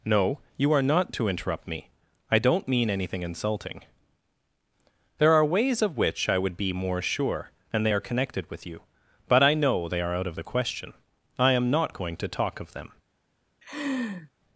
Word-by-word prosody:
No, 105 +4 +2 0.2
you 145 +2 +2
are 145 -2 +5
not 155 +7 +2
to 115 - -1
interrupt 95 -3 -4
me. 80 -1 -8 0.4
I 110 - +6
don't 130 - +2
mean 120 -3 +2
anything 95 -2 -3
insulting. 95 +5 -5 1.3
There 155 +1 +7
are 155 -1 +7
ways 225 - +2
of 200 -8 0
which 115 - 0
I 95 - +3
would 95 -2 -3
be 95 -2 -1
more 90 0 -3
sure, - - -2 0.2
and 110 0 0
they 110 - +3
are 100 - +2
connected 125 +3 -3
with - - -11
you, 85 -1 -12 0.4
but 130 +2 +7
I 145 +2 +7
know 135 - +1
they 90 - -2
are 85 0 -2
out 95 +1 -2
of 85 +1 -8
the - - -7
question. 125 0 -3 0.5
I 130 +1 +6
am 125 0 +2
not 160 +3 +1
going 85 -3 -6
to - - -5
talk - - -3
of - - -13
them. - - -12
110 Hz, 185 wpm, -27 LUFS, 95-140 Hz, 1.3 s, There